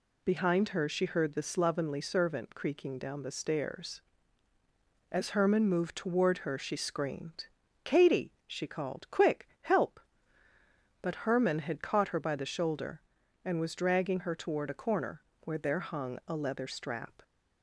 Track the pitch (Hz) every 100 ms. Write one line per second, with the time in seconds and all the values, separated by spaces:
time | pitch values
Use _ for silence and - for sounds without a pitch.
0 | _ _ - 175 185 180 214 185 151 -
1 | 185 175 156 151 - - 170 170 160 143
2 | - 196 175 147 - - 156 143 139 131
3 | 135 143 135 - - 156 135 - 170 -
4 | _ _ _ _ _ _ _ _ _ _
5 | _ 175 - 214 196 214 214 175 170 -
6 | 190 175 185 175 156 135 - 147 - -
7 | 139 - 165 - - _ _ _ - 311
8 | 359 196 - _ _ - 151 - 135 135
9 | - - 381 - - _ - 359 - -
10 | _ _ _ _ _ _ _ _ _ _
11 | 185 170 - 240 220 156 151 151 - 214
12 | 196 165 156 147 135 - 165 151 - 156
13 | _ _ _ _ 185 165 165 - 180 185
14 | 190 185 175 165 - 151 143 143 - 202
15 | 120 165 _ _ - 156 151 156 165 151
16 | 127 127 - 160 143 135 131 - - 117
17 | - - _ _ _ _